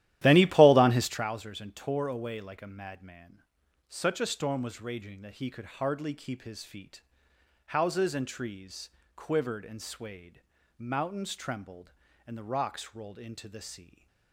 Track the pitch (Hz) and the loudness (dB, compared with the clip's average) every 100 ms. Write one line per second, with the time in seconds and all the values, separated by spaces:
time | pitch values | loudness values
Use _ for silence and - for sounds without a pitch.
0 | _ _ 131 160 185 - 147 131 123 123 | _ _ 8 8 8 10 12 12 8 6
1 | - - 110 113 107 101 104 - - 139 | 0 -4 -6 -6 -12 -12 -14 -10 -6 -4
2 | 143 120 117 110 98 101 101 98 98 95 | -4 -6 -6 -8 -10 -14 -14 -14 -14 -14
3 | 92 87 85 - _ _ _ _ _ - | -18 -20 -20 -20 _ _ _ _ _ -2
4 | 175 185 226 - 143 139 117 107 117 120 | -2 -2 -6 -4 -2 -2 -6 -8 -10 -8
5 | 104 95 104 - 127 117 101 - 135 147 | -10 -16 -16 -10 -10 -10 -16 -4 -4 -2
6 | 151 147 - 123 117 107 - 104 92 - | -6 -8 -10 -10 -10 -14 -16 -18 -18 -20
7 | _ _ _ _ _ _ - 151 175 165 | _ _ _ _ _ _ -4 0 0 0
8 | 185 143 127 - 120 98 95 - - _ | -2 -2 -6 -8 -10 -10 -16 -18 -18 _
9 | _ - - 156 123 107 107 110 - - | _ -20 -2 0 0 -8 -10 -14 -14 -12
10 | 110 95 87 - _ _ _ _ 120 135 | -12 -14 -18 -20 _ _ _ _ -4 -4
11 | 165 202 196 - - 113 95 90 90 _ | -4 -6 -8 -8 -8 -8 -10 -18 -20 _
12 | _ _ - 113 104 131 117 - - 113 | _ _ -14 -12 -6 -4 -4 -6 -14 -14
13 | 104 98 117 113 110 104 - - 87 - | -14 -14 -14 -14 -14 -16 -14 -16 -20 -20
14 | _ _ _ | _ _ _